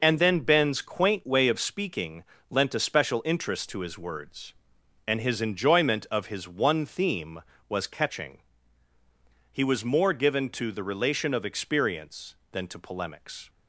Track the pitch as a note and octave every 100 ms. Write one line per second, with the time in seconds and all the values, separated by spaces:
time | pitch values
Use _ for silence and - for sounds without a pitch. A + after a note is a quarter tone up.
0 | D#3+ D#3 F3 F3+ B2 D3+ D3 C3 - -
1 | F#3+ G#3 C3 C3 B2+ A2 - - G3+ -
2 | E2 E2 - - _ B2 C#3 A2+ - D3+
3 | C#3 A#2 D#3 E3+ - F#2 - G2+ F2+ F2+
4 | F2 D#2 D2 - - _ _ _ _ _
5 | - A2 A#2+ G#2+ A2 F#2 B2+ F3 D3+ G#2+
6 | - G#2+ G2 G2+ F2 F2 C3 D#3+ D3 -
7 | F#3+ G2 D#2 D#2+ - _ _ G2+ - -
8 | D3+ - D2 - _ _ _ _ _ _
9 | _ _ _ _ _ - C3+ B2 A2+ D3
10 | F#3+ C#3 C#3+ C#3 C3+ - A#2+ G2+ G2 G2
11 | B2+ D3 D3+ B2+ G2 - - D3+ A#2+ E2
12 | D#2 - - _ _ F#2+ F#2 F2 - F#2
13 | E2+ D2+ - - - _